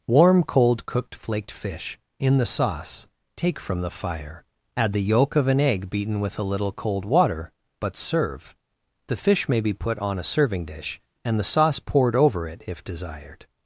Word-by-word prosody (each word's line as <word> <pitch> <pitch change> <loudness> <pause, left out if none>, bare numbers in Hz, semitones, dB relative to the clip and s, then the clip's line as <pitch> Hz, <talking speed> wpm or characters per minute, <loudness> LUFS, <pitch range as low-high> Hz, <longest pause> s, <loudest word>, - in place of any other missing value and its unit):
Warm 175 +8 +7
cold 120 -5 +3
cooked 125 0 -4
flaked 105 -2 -6
fish - - -7 0.2
in 135 0 +4
the 125 - +2
sauce, - - 0 0.3
take 175 -2 -1
from 90 -2 -4
the 90 - -3
fire, 80 -2 -8 0.3
add 115 -4 +1
the 105 -1 0
yolk 115 +9 +3
of 145 -3 +3
an 135 0 +3
egg 110 -10 +1
beaten 105 +2 -3
with 100 -2 -4
a 105 - -2
little 100 0 -2
cold 100 -1 -4
water, 105 - +2 0.3
but - - -4
serve. - - -2 0.5
The - - -2
fish 200 -2 +2
may 120 -6 +2
be 110 -1 0
put 115 +3 -4
on 100 -2 -3
a - - -6
serving 105 - +2
dish 80 0 -8 0.2
and 115 -2 0
the - - 0
sauce 155 +6 +5
poured 125 -4 +2
over 125 - +3
it 80 +1 -13
if 90 -1 -8
desired. 80 -5 -9
105 Hz, 190 wpm, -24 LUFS, 90-135 Hz, 0.5 s, Warm